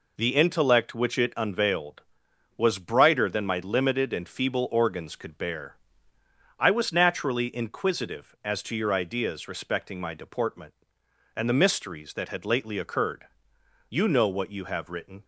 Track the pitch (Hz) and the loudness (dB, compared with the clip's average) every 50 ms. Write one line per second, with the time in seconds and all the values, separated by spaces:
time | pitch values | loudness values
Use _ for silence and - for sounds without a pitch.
0 | _ _ _ - 113 120 113 143 165 175 - 170 147 131 123 117 113 - - 117 | _ _ _ 0 0 2 4 4 4 4 4 2 4 6 6 6 4 0 -2 -2
1 | 120 117 - 123 120 120 - 117 110 107 95 101 104 104 95 82 73 73 - - | -2 0 2 0 0 0 0 -4 -4 -2 0 2 2 2 2 0 -4 -8 -14 -18
2 | _ _ _ _ _ _ _ _ _ _ _ - 113 117 101 98 87 - 113 123 | _ _ _ _ _ _ _ _ _ _ _ 2 2 2 2 2 -6 0 6 6
3 | 143 160 160 127 110 95 85 107 101 98 92 90 87 95 110 127 135 135 127 131 | 6 6 6 4 0 0 0 -2 -2 -2 -2 -2 -2 -2 0 2 2 2 0 0
4 | 135 127 107 87 87 - - - 131 131 123 127 123 - 117 117 117 110 90 90 | -2 -2 -4 -6 -6 -8 -4 -2 -2 0 0 0 -2 0 2 2 2 2 0 -4
5 | 82 78 - _ - 87 78 _ 92 87 85 78 71 69 - _ _ _ _ _ | -8 -8 -12 _ -14 -14 -8 _ -6 -4 -4 -6 -10 -14 -18 _ _ _ _ _
6 | _ _ _ _ _ _ _ _ _ _ _ _ 131 151 208 233 226 - 165 170 | _ _ _ _ _ _ _ _ _ _ _ _ 2 4 4 2 -2 0 2 4
7 | 175 175 175 - - 139 123 120 123 120 - 123 117 107 - - - 190 175 - | 4 4 4 2 -2 -2 0 0 -2 -2 -2 -6 -6 -6 -6 -2 -2 0 0 0
8 | 117 85 82 73 - _ _ _ - 104 104 95 - - 117 110 110 107 98 95 | -4 -6 -6 -12 -12 _ _ _ -4 -4 -4 -4 -4 -6 -4 -2 0 0 2 0
9 | 92 82 117 120 117 95 82 76 - - 92 - - _ 110 95 - - 101 90 | 0 -2 -4 -2 -2 -2 -4 -6 -10 -10 -10 -12 -4 _ -2 -4 -2 -6 -8 -8
10 | 90 82 82 76 73 _ - - 117 110 _ 90 82 76 _ _ _ _ _ _ | -6 -8 -8 -10 -14 _ -4 -2 -2 -2 _ -8 -18 -18 _ _ _ _ _ _
11 | _ _ _ _ _ _ _ 110 117 120 120 135 180 196 - - - 101 85 76 | _ _ _ _ _ _ _ -4 -2 0 2 4 4 2 2 -2 -8 -10 -12 -12
12 | 76 - - - 92 - 104 92 92 101 117 131 - 110 107 95 85 - - 135 | -14 -10 -8 -8 -6 -6 -8 -8 -2 0 -2 -2 -2 -4 -6 -6 -6 -4 -2 -2
13 | 117 87 71 - - _ _ _ _ _ _ _ _ _ _ _ _ _ - 143 | -2 -2 -4 -8 -16 _ _ _ _ _ _ _ _ _ _ _ _ _ -2 0
14 | 208 214 151 123 113 101 90 98 98 - 101 98 90 - 95 85 80 - 90 85 | 0 2 4 4 4 2 2 -2 -4 -4 -6 -10 -6 -4 -6 -6 -6 -6 -8 -10
15 | - - 95 98 104 | -10 -10 -18 -18 -16